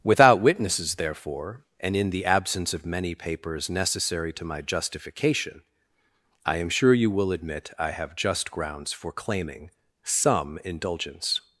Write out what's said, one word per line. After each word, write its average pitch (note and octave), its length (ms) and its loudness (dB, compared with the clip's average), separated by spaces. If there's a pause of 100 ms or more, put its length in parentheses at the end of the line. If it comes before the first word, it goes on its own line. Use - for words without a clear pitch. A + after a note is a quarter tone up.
Without A2 360 10
witnesses, G#2 560 2
therefore, D#2 680 -6 (160)
and F#2+ 160 -2
in G2 140 2
the F#2 160 -2
absence F#2 480 2
of E2 120 -8
many F2 280 -4
papers D#2+ 560 -6
necessary F2+ 640 -2
to - 120 -10
my D#2 160 -6
justification, - 1000 -4 (800)
I D#2+ 140 0
am E2+ 120 -2
sure B2+ 240 4
you A2+ 180 4
will G2 200 0
admit D#2+ 460 -6
I D#2 140 -2
have D2+ 240 -8
just - 340 -2
grounds D2+ 420 -6
for - 200 -10
claiming E2+ 580 -6 (340)
some D#2+ 600 0
indulgence. E2+ 760 -6 (180)